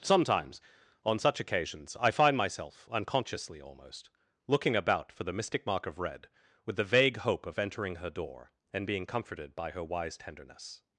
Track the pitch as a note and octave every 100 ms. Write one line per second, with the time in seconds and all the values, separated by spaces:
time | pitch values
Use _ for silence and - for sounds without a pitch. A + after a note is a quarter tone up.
0 | - F#3+ D3+ F#2+ C2+ - - _ _ _
1 | A2 A2 D3 - - F#2+ D#2+ D#2 D2 -
2 | A#2+ - D3 C3+ G2 - D2+ - - A2+
3 | G2+ C#3 A2+ - - D#2+ C#2 C2+ C2+ -
4 | - _ _ _ - C3+ D#3 A2 F#2+ F2+
5 | - - F2+ F#2+ - - - F#2+ - E2+
6 | F2 C#2 - _ _ _ - G#2 G2+ B2
7 | C3+ A2 G#2 - F2+ E2 G#2 - G2 E2+
8 | F2 D#2 D#2 B1+ B1 _ _ G2 G2+ G2+
9 | F2+ A#2+ - E2 D2 - E2 E2+ D#2+ F2
10 | E2 - - D2+ C#2 - - - _